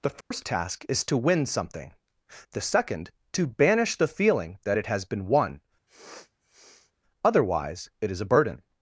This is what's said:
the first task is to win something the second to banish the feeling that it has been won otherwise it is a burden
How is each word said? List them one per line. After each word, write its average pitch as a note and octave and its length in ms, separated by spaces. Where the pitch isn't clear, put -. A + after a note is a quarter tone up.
the - 60
first - 360
task F2+ 440
is - 140
to D3 140
win D3+ 280
something E2+ 480
the G#2+ 80
second G2+ 500
to F3+ 120
banish G3 520
the D#3+ 100
feeling G#2+ 560
that G2+ 140
it G#2 100
has G2+ 180
been G2 220
won G2 340
otherwise F2+ 640
it G#2 100
is F#2 100
a G2+ 60
burden B2 360